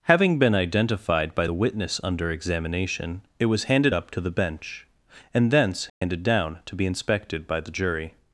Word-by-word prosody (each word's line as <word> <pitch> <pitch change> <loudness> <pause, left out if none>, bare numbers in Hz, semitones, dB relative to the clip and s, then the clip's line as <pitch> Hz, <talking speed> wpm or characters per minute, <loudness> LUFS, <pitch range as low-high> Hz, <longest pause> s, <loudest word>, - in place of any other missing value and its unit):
Having 170 -1 +6
been 125 -6 +6
identified 90 -4 +1
by 85 - +1
the 85 0 -1
witness 105 -3 -1
under 85 -3 -2
examination, 85 +2 -3 0.2
it 115 - +3
was 110 -1 +1
handed 135 +1 +4
up 85 0 -2
to - - -5
the 90 0 -3
Bench, 85 -3 -4 0.4
and 120 +1 +3
thence 125 -12 +3
handed 90 -1 -5
down 90 -8 +1
to - - -11
be 95 - -1
inspected 95 -3 -2
by 80 - -2
the 80 - -13
Jury. 80 -2 -3
90 Hz, 180 wpm, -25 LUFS, 85-110 Hz, 0.4 s, Having